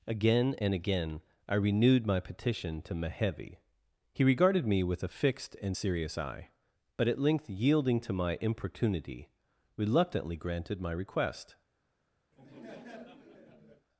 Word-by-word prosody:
Again 115 +4 +3
and 100 -2 +1
again 85 -4 -2 0.3
I 100 - 0
renewed 110 +4 +5
my 95 -2 +2
petition 90 -5 -5
to - - -7
Mehevi. 80 -1 -4 0.6
He - - +2
regarded 175 - +5
me 100 -3 +3
with 90 0 -2
a 95 - -3
fixed 135 +2 -1
and 95 -3 -3
serious 85 -4 -3
eye, 70 -6 -7 0.5
but 115 - +2
at 120 - 0
length 150 0 +2
yielding 125 +4 +3
to 120 - -6
my 90 -2 -1
importunity, 95 - -3 0.5
reluctantly 110 - +1
granted 85 +4 -6
my 85 -2 -4
request. 90 +3 -4
100 Hz, 125 wpm, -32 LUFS, 85-120 Hz, 0.6 s, renewed